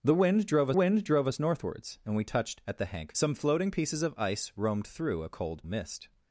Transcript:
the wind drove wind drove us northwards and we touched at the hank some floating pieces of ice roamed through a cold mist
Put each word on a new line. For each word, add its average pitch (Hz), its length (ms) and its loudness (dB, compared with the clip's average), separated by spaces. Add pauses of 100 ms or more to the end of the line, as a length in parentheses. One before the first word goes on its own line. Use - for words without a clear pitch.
the 143 120 6
wind 190 320 4
drove 143 260 4
wind 196 320 4
drove 143 240 4
us - 100 -2
northwards - 640 -4
and 107 120 -2
we 107 80 0
touched - 420 -4
at 101 120 -6
the - 80 -2
hank 80 260 -8
some 151 240 0
floating 170 380 0
pieces 156 320 -2
of 160 120 -6
ice 104 380 -4
roamed 104 320 0
through 107 380 -4
a 82 60 -8
cold 80 360 -6
mist - 420 -8 (220)